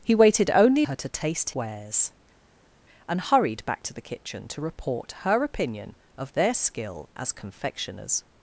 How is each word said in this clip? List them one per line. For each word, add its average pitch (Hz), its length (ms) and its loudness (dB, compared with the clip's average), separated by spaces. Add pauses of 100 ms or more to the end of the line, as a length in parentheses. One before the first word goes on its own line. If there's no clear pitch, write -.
He 226 120 4
waited 214 340 8
only 262 360 6
her 147 160 0
to - 120 -10
taste - 440 -4
wares, 107 580 -4 (960)
and 175 120 -2
hurried 175 440 2
back - 200 -4
to - 120 -10
the - 80 -14
kitchen - 460 -12
to - 140 -8
report - 500 -6 (100)
her 220 220 2
opinion 117 500 -6 (240)
of 131 160 -8
their 202 200 2
skill 95 640 -8
as - 160 -8
confectioners. - 920 -8 (180)